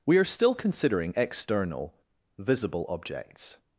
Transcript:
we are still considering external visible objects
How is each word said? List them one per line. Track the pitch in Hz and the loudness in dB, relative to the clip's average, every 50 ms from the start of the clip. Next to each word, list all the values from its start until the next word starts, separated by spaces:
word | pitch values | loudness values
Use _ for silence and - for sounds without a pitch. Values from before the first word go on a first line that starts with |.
| _ | _
we | 147 170 | 6 4
are | 185 190 | 6 6
still | - - - 226 240 247 | 4 2 4 4 2 2
considering | - - 208 - 196 170 139 107 90 82 85 87 | 2 -2 0 0 2 2 2 2 0 -2 -2 0
external | 120 123 120 - - - - 110 101 95 87 78 64 71 - _ _ _ _ _ _ _ _ _ | -2 -2 0 -2 -6 -2 0 0 0 0 -2 -4 -6 -8 -10 _ _ _ _ _ _ _ _ _
visible | - 98 120 131 127 113 87 78 87 - | -6 0 0 0 0 0 -2 -2 -6 -4
objects | - 90 82 - - 71 65 - - - - - - - _ _ _ _ | -4 -8 -8 -8 -10 -10 -10 -10 -12 -12 -10 -10 -10 -10 _ _ _ _